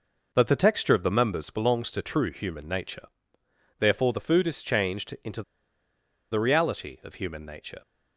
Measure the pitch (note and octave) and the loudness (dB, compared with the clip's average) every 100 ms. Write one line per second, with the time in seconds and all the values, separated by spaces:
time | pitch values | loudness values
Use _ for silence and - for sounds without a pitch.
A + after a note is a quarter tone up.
0 | _ _ _ - A#2 C#3 G3+ G#3+ - A2 | _ _ _ 2 4 6 4 2 2 4
1 | F2+ G#2+ A#2 E2 - - A2+ A#2+ A2+ G2+ | 4 2 2 -2 -6 0 2 2 -2 -6
2 | - D#3 F2 - G2 D2+ D2+ F#2 - - | -4 -2 -2 -4 -8 -6 -6 -6 -6 -14
3 | - _ _ _ _ _ _ _ G#2+ G2+ | -16 _ _ _ _ _ _ _ 2 4
4 | B2+ A2+ - E3+ E3+ - - A2+ F#2+ G2+ | 0 0 2 2 2 -6 -2 0 0 -4
5 | - - A2+ G#2+ G#2 _ _ _ _ _ | -8 -10 -8 -10 -12 _ _ _ _ _
6 | _ _ _ A2 A#2 D3+ E3 - - C2 | _ _ _ -2 2 2 2 -4 -10 -14
7 | - - F#2 D#2 D2+ D2+ - - _ _ | -18 -8 -8 -8 -12 -14 -14 -16 _ _
8 | _ | _